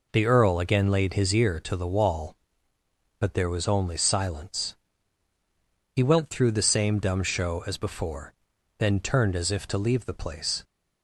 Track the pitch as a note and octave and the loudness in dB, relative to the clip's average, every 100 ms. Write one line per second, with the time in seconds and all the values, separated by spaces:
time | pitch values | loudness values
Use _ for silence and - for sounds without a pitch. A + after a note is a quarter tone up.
0 | _ A2+ G#2+ B2 G#2 F2 F2+ G#2 G2 G2 | _ 0 4 6 6 2 2 2 4 2
1 | F#2+ G2+ F#2+ G#2+ A#2 E2 - F2+ F2 G2 | 0 0 2 2 2 0 -6 -6 -2 0
2 | G#2 D#2+ D#2 - _ _ _ _ _ _ | 0 0 -8 -14 _ _ _ _ _ _
3 | _ _ G2+ - F2 F2 G#2+ G2+ F#2 E2 | _ _ -2 0 -2 -2 0 0 0 -2
4 | - G2+ F#2+ D#2 D#2+ - - - _ _ | 0 0 -2 -6 -10 -8 -8 -12 _ _
5 | _ _ _ _ _ _ _ _ _ - | _ _ _ _ _ _ _ _ _ 0
6 | B2+ E3 D3+ - B2 G#2+ - A2 G#2 G#2 | 4 2 2 0 2 2 2 2 2 0
7 | F#2+ F#2 F#2 - F2 E2+ G2+ F#2 G2+ - | 0 0 -2 -2 -2 -4 -6 -6 -8 -6
8 | F2 C#2+ D2+ _ _ _ _ _ G#2+ G2 | -6 -8 -14 _ _ _ _ _ 0 0
9 | - C3+ G#2+ F2 E2+ G2+ - G2+ G#2+ B2 | 0 2 2 0 -2 -4 -4 -2 0 -2
10 | - G2+ F2 E2 - - - _ _ _ | -4 -8 -8 -8 -6 -8 -10 _ _ _